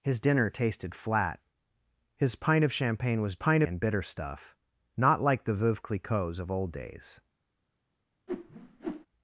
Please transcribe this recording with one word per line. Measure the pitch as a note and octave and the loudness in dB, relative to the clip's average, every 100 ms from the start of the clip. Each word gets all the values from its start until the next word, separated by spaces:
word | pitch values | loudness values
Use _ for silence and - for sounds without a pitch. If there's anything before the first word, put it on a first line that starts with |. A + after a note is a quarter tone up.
His | C#3 A#2+ | -2 0
dinner | C#3+ C#3+ G#2+ | 4 4 2
tasted | - A#2 - F2+ | 2 -2 -2 -8
flat. | - A2+ A2 F2+ - _ _ _ _ _ _ _ _ | -8 0 2 0 -4 _ _ _ _ _ _ _ _
His | C3+ - | 0 0
pint | - D#3 | 2 4
of | D3+ | 4
champagne | - B2+ A2 B2 A2+ | 2 -2 0 0 0
was | G#2 | 0
pint | F#2 D#3+ D#3 | -2 2 2
and | D3 F2 | 2 0
bitter | A2 G#2 | 0 0
stuff, | - - C#2+ C#2 - _ _ _ _ - | -4 -8 -8 -10 -16 _ _ _ _ 0
not | C3 D#3 | 2 4
like | C#3+ C3 | 2 0
the | - | 0
Veuve | G2+ A2+ G#2+ | 0 0 0
Clicquots | - G#2 - G#2+ F2 F2 | -4 -6 -2 -2 -2 -6
of | F2+ | -4
old | F#2+ F#2 | -4 -4
days. | C#2+ A#1 - - - _ _ _ _ _ _ _ _ _ _ - F4 - - - _ - D4+ - _ | -6 -12 -14 -18 -20 _ _ _ _ _ _ _ _ _ _ -10 -10 -10 -20 -20 _ -10 -10 -14 _